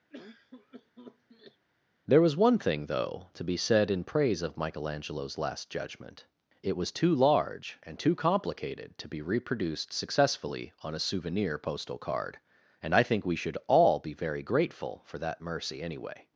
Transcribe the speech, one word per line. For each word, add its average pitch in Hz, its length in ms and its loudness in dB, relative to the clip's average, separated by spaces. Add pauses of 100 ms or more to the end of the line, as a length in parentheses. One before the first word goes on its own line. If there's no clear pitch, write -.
(2000)
There 143 120 8
was 156 160 4
one 226 200 6
thing, 73 300 0
though, 71 460 -4
to - 100 -10
be 87 140 0
said 107 340 4
in 90 140 0
praise 123 360 0
of 78 160 -4
Michelangelo's 76 800 -6
Last 76 320 -6
Judgment; - 560 -10 (380)
it 90 140 0
was 87 160 -2
too 170 200 2
large 131 720 2
and - 160 -12
too - 160 4
complicated 160 840 -2
to - 100 -14
be 78 120 -6
reproduced 92 720 -2
successfully 73 800 0 (100)
on 78 120 -6
a 78 60 -6
souvenir 87 580 -2
postal 73 400 -6
card; 53 400 -6 (420)
and 82 140 0
I 113 80 8
think 110 220 2
we 87 100 2
should - 320 -4
all 123 320 6
be 78 140 -8
very 76 280 -4
grateful 73 640 -2
for - 140 -12
that 80 220 -4
mercy 78 420 -6
anyway. 73 420 -8 (100)